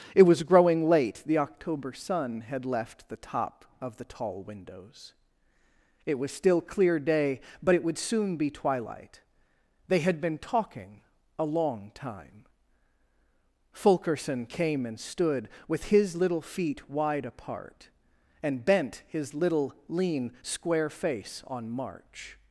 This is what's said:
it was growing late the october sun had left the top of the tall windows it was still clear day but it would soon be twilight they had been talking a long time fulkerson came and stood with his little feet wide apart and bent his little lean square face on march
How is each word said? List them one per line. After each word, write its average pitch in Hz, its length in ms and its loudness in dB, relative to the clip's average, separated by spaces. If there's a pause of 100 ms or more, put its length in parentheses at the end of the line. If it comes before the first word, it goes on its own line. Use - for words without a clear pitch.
(140)
it 190 80 12
was 170 200 8
growing 165 460 6
late 143 360 4
the 156 120 2
october 143 560 -4
sun 127 480 -4
had 127 240 -8
left 120 440 -6
the 110 80 -10
top - 480 -6 (140)
of 127 180 -10
the 120 80 -12
tall 101 360 -8
windows 95 720 -16 (960)
it 160 80 0
was 131 160 -6
still 180 280 4
clear 170 400 2
day 143 400 2 (220)
but 180 140 4
it 170 100 2
would 165 140 -2
soon 208 400 -2
be 147 120 0
twilight 113 680 -6 (680)
they 185 100 4
had 160 220 0
been 160 160 -2
talking 110 640 -6 (360)
a 156 60 -2
long 147 500 -2
time 101 520 -14 (1300)
fulkerson 151 720 0
came 151 400 -2
and 113 120 -10
stood 139 520 -2 (180)
with 156 200 -4
his 208 280 4
little 170 260 0
feet - 480 -6
wide 147 360 -2
apart - 640 -14 (520)
and 131 220 -4
bent 165 420 2
his 147 280 -6
little 151 400 0 (160)
lean 160 420 -2 (120)
square 160 480 -2
face - 560 -6
on 117 240 -8
march - 680 -12 (140)